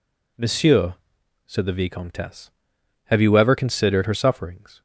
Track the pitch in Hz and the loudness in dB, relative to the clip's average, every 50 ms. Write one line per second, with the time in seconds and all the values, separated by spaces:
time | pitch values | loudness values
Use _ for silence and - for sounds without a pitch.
0 | _ _ _ _ _ _ _ - 117 117 - - - 160 139 104 87 90 90 _ | _ _ _ _ _ _ _ -6 -6 -4 -2 0 4 4 4 4 2 -2 -8 _
1 | _ _ _ _ _ _ _ _ _ _ - - 95 95 90 92 92 87 - - | _ _ _ _ _ _ _ _ _ _ -6 -4 -4 -4 -4 -4 -6 -6 -6 -10
2 | 90 85 - - 85 - - - - _ _ _ _ _ _ _ _ _ _ _ | -14 -12 -10 -12 -12 -12 -14 -20 -20 _ _ _ _ _ _ _ _ _ _ _
3 | _ _ 117 107 110 107 104 107 110 120 131 - 131 120 - - 113 101 95 95 | _ _ 0 2 4 4 6 4 4 4 2 0 -2 -6 -4 -2 -2 0 0 0
4 | 92 101 101 - - 135 - - - 85 90 92 _ - - _ | -2 -2 -4 0 0 -2 -2 -2 -10 -16 -16 -20 _ -20 -20 _